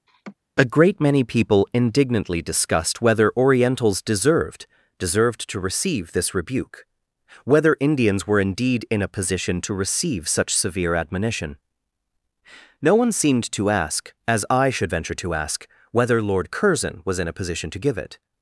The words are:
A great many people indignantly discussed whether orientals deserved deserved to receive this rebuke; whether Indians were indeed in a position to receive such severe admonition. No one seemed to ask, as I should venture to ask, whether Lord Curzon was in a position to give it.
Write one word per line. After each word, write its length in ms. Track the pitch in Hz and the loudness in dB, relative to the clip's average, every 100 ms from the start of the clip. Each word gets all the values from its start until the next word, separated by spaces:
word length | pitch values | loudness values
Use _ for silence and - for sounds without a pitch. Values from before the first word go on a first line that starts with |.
| _ _ - - _ - | _ _ -20 -20 _ 0
A 40 | |
great 340 | 127 147 175 - | 2 6 4 4
many 240 | 147 143 | 2 2
people 460 | 123 120 104 101 98 | 2 0 4 4 4
indignantly 680 | 123 120 123 131 113 87 87 | 2 2 2 2 0 -2 -4
discussed 580 | 80 80 - 87 80 - | -4 -4 0 0 -2 0
whether 300 | 113 110 107 - | 2 4 2 4
orientals 640 | 131 131 123 127 113 98 | 2 4 2 2 0 0
deserved 640 | - 104 113 165 85 - - _ _ _ | -2 0 2 2 -2 -10 -20 _ _ _
deserved 500 | 92 101 120 113 - | -2 2 0 -2 -10
to 100 | 101 | -6
receive 500 | 92 - 196 135 82 | -6 -4 -2 -4 -2
this 240 | 92 - | -4 -2
rebuke; 500 | 95 80 127 - - _ _ _ _ _ - | -4 -4 -6 -6 -14 _ _ _ _ _ -14
whether 320 | - 151 156 147 | 2 4 4 2
Indians 480 | 143 147 110 98 - | 0 2 2 0 0
were 140 | 104 | 2
indeed 440 | 98 92 127 123 - | 2 0 -2 -2 -2
in 100 | 107 | -4
a 60 | 95 | -2
position 540 | - 92 92 - 90 | -4 -4 -4 -2 -4
to 200 | - 95 | -4 -4
receive 460 | 95 - 180 101 76 | -4 -4 -4 -4 -4
such 260 | - - | -2 -2
severe 440 | - 101 90 85 85 | -2 -2 -2 -2 -2
admonition. 640 | 80 92 110 113 78 71 _ _ _ _ _ _ _ _ _ - - _ | -2 -4 -4 -4 -8 -12 _ _ _ _ _ _ _ _ _ -20 -20 _
No 140 | 143 214 | 4 4
one 160 | 240 | 2
seemed 360 | - 156 127 - | 2 2 2 0
to 180 | - 101 | -2 0
ask, 420 | 104 78 - - _ - | 0 -2 -6 -10 _ -2
as 180 | 113 - | -2 0
I 180 | 127 135 | 0 0
should 220 | 117 95 | 0 -4
venture 260 | 85 80 82 | -4 -4 -8
to 180 | 90 | -4
ask, 340 | 80 76 - - _ _ | -4 -6 -8 -12 _ _
whether 320 | 113 120 117 | -2 2 0
Lord 300 | 104 95 87 | 2 -2 -2
Curzon 500 | - 208 165 87 - | -2 0 0 -4 -6
was 140 | 95 92 | -6 -4
in 80 | 82 | -4
a 120 | - | -6
position 300 | 87 82 82 | -8 -6 -8
to 100 | 92 | -4
give 180 | 139 98 | -4 -4
it. 220 | 62 - _ _ | -10 -18 _ _